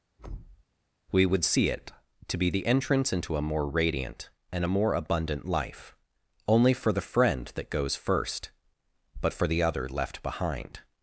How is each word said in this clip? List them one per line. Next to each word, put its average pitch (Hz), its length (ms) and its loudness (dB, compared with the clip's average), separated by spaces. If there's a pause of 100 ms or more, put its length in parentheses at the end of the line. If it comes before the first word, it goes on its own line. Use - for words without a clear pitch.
(1120)
We 95 140 6
would 90 200 2
see 98 240 2
it - 220 -8 (360)
to - 100 -6
be 90 120 2
the 90 180 0
entrance 135 440 2
into 85 240 -2
a 73 60 0
more 76 260 0
radiant 69 640 -2 (220)
and 87 120 -2
a 90 120 0
more 101 180 2
abundant 80 540 -2
life - 480 -4 (520)
only 120 260 6
for 113 180 0
the 95 100 0
friend 85 520 0
that - 160 -8
goes 69 260 -2
first, - 540 -2 (720)
but 82 140 0
for 90 120 0
the 82 140 2
other 76 260 0
left 67 360 -6
behind. 69 560 -4 (240)